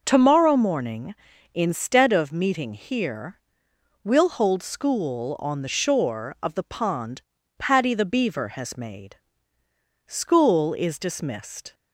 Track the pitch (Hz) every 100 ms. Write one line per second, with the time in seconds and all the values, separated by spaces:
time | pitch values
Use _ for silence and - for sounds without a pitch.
0 | - 269 254 311 330 277 214 151 120 110
1 | 143 - _ _ _ - 170 165 - 254
2 | 262 196 143 165 190 175 127 107 - 254
3 | 165 110 139 - _ _ _ _ _ _
4 | 196 269 349 - 202 185 - - 285 247
5 | 156 120 123 147 147 147 135 - - 277
6 | 151 110 120 - 165 190 - - 214 143
7 | 113 131 _ _ _ _ - 269 254 220
8 | 190 247 240 151 107 135 123 - 113 98
9 | 95 - _ _ _ _ _ _ _ _
10 | _ - - 339 294 165 151 - 175 147
11 | 185 - 147 104 - - - _ _